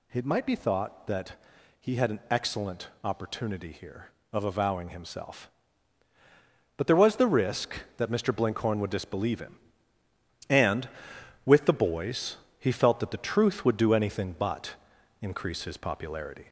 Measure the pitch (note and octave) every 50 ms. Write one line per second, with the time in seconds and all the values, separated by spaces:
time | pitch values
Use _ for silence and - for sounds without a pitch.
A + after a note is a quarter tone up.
0 | _ _ - B2 B2 C#3 E3 B3 C4 - - - - A2+ G2 F#2+ G#2 - - -
1 | - - G#2 F#2+ F#2+ - - _ _ _ _ - _ _ _ _ _ C3 B2+ A#2+
2 | B2+ A2 G#2+ G#2 - - A#2+ A#2 - - - A2 G#2 G2 F2+ F2+ - - _ _
3 | - G#2 F#2+ - F#2+ - - - B2+ A2 G2 F2 F2+ E2 D#2 - - D#2 - -
4 | F2+ - _ _ _ _ - G#2+ G2+ G2+ F2+ G#2 G2+ G2+ F#2+ F2+ F2 F2 D#2+ F2
5 | F2 - - - - - - - - _ _ _ _ _ _ _ _ _ _ _
6 | _ _ _ _ _ _ _ _ _ _ _ _ _ _ _ - G#2+ - E3 E3+
7 | G3+ A3 G#3+ - B3+ A#3 E3+ A#2 F#2+ F#2 - - - - - - - - _ -
8 | A#2+ G#2+ A#2 A#2 - - A2+ A2 A2+ A2 G#2+ - - A2+ G#2+ G#2 G2+ G2 G2+ G2
9 | - - - G2 G#2 A#2+ A2+ F2 D#2 - - _ _ _ _ _ _ _ _ _
10 | _ _ _ _ _ _ _ _ - - C#3 C#3 B2 G2+ G2+ B2 B2 - - -
11 | - - - - - - - _ _ C3 C#3 D3 - - D#3 - A2 F2 E2 E2
12 | E2+ G#2 - - - - - - - _ _ _ - C3 A#2+ - - A#2+ A#2 -
13 | A2+ - - - - - - G#3 A3 G#3 - - - B2+ A2+ G2 A2+ G#2+ A2 A2
14 | G#2+ G2+ - - G2 F#2 E2+ - G#2 G2 D#2+ - - - - - _ _ _ _
15 | _ _ _ _ A2+ G2 F2+ - - F#2 E2+ - - F#2 E2 - - F2+ D2+ -
16 | - D#2 D#2 D#2+ D2+ C#2+ C#2 - - -